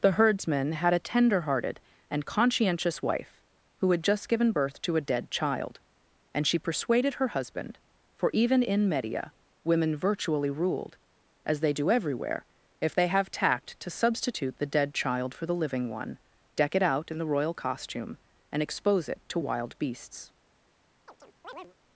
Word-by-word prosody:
The 195 - +6
herdsman 170 -10 +3
had 175 +2 +3
a - - +2
tender 240 -2 +4
hearted 140 -6 -1 0.3
and 145 0 -2
conscientious 185 - +2
wife - - -3 0.3
who 185 - +3
had 170 -2 +2
just 205 +3 +1
given 230 0 +3
birth 140 -7 -1
to 170 - 0
a 155 -3 0
dead 120 -2 -2
child, - - -2 0.6
and 150 +1 +1
she 170 +4 +4
persuaded 235 - +1
her 265 -1 0
husband - - -6 0.4
for - - +1
even 250 - +4
in 205 -3 +2
Media 130 - -2 0.3
women 160 -2 +2
virtually 155 -5 0
ruled, 170 +6 -2 0.5
as 155 -1 0
they 155 -1 +2
do 145 +3 +1
everywhere, 160 - 0 0.3
if 160 - -1
they 180 -1 +4
have 195 +2 +2
tact - - 0
to - - -7
substitute 230 - 0
the 145 - -1
dead 145 0 +1
child 125 -2 -1
for 165 - -6
the 175 +1 -1
living 130 -7 -2
one, 110 0 -8 0.4
deck 150 0 +2
it 190 0 +3
out 155 -2 +1
in 160 - -5
the 165 0 -3
royal 150 +2 +1
costume, - - -6 0.3
and 150 +1 -1
expose 195 +2 0
it - - -5
to 170 - -2
wild 120 -6 -3
beasts. 125 -5 -7
165 Hz, 165 wpm, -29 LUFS, 145-195 Hz, 0.6 s, The